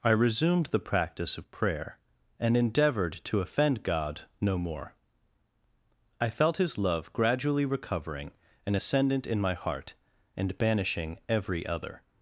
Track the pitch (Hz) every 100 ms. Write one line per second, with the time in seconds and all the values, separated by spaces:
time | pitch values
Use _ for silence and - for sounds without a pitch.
0 | 117 110 120 113 165 175 160 113 - 95
1 | 82 - 85 - - - 104 76 76 -
2 | _ _ _ _ 117 120 120 117 151 117
3 | 87 - - 104 87 - 147 120 - 80
4 | 76 76 - _ 101 92 85 76 - _
5 | _ _ _ _ _ _ _ _ _ _
6 | _ _ 117 - 156 170 180 - 98 85
7 | - - 113 127 143 143 139 135 - 87
8 | 78 71 73 _ _ _ - 101 - 135
9 | 135 135 - 107 98 90 - 69 - -
10 | _ _ _ - 95 90 110 107 92 -
11 | 80 80 - 110 101 87 - 85 - -
12 | _ _